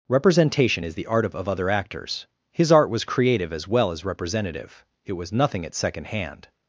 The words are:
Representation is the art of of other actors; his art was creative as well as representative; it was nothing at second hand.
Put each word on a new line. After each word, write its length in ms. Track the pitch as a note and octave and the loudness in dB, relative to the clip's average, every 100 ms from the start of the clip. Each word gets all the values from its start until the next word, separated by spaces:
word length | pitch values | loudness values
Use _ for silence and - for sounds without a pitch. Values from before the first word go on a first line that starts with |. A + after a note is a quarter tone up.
| - | 2
Representation 760 | B2+ G3 F3 D#3 - A#2+ - | 4 6 6 4 4 2 0
is 120 | E2+ F2 | -4 -8
the 100 | - | -2
art 200 | A2+ G#2 | 0 0
of 100 | F2+ | -4
of 140 | F#2+ | -6
other 200 | F#2+ F#2 | -2 0
actors; 560 | G2+ F#2+ - - - - _ _ | -2 -4 -12 -10 -12 -12 _ _
his 180 | - E3 | -2 6
art 180 | D#3+ A#2 | 6 6
was 140 | G#2+ | -2
creative 480 | - - B2 A#2 E2+ | -2 0 2 2 -2
as 160 | D#2+ E2 | -6 0
well 240 | A#2 G2+ | 2 2
as 140 | E2 F#2 | -2 -6
representative; 800 | F2 E2+ A2 G2 D2 - - _ _ | -6 -4 -4 -4 -8 -12 -20 _ _
it 100 | - | -10
was 200 | F2+ F2 | -8 -4
nothing 320 | A2 C#3 F#2+ D#2+ | 0 0 -2 -8
at 100 | - | -4
second 300 | F#2+ E2 D2+ | -4 -6 -8
hand. 420 | G#2+ D#2+ C2 - _ | -8 -8 -12 -20 _